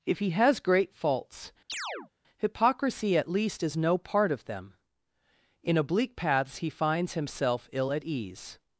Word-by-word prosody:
If - - 0
he 200 -2 0
has 240 - +5
great 185 +1 +3
faults, - - -3 0.9
hypocrisy 220 -2 +2
at 160 - +1
least 200 +1 -1
is 160 -2 -1
no 165 +2 +3
part 205 +2 +1
of 135 -6 -4
them. 95 -3 -10 0.9
In 170 -1 +1
oblique 190 - +1
paths 135 -4 0
he 165 - -3
finds 160 +3 -1
himself 130 -6 -2
ill 130 0 -1
at 150 +1 -3
ease. 115 - -8
165 Hz, 150 wpm, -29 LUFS, 140-205 Hz, 0.9 s, has